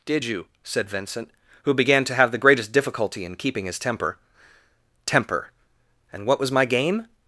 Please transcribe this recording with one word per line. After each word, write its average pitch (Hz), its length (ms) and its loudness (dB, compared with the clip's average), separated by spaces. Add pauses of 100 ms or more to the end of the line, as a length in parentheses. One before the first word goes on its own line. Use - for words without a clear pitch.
'Did 147 200 -2
you?' 117 240 -6 (160)
said 107 260 -4
Vincent, 101 400 -8 (340)
who 143 100 0
began 131 320 4
to 127 100 -6
have 123 160 4
the 120 60 -4
greatest 117 340 4
difficulty 113 540 0
in 90 100 -12
keeping 117 300 -4
his 90 140 -8
temper 107 380 -4 (880)
temper. 104 460 0 (640)
'And 101 120 -12
what 135 140 2
was 131 140 -2
my 135 120 4
game?' 147 440 -2 (180)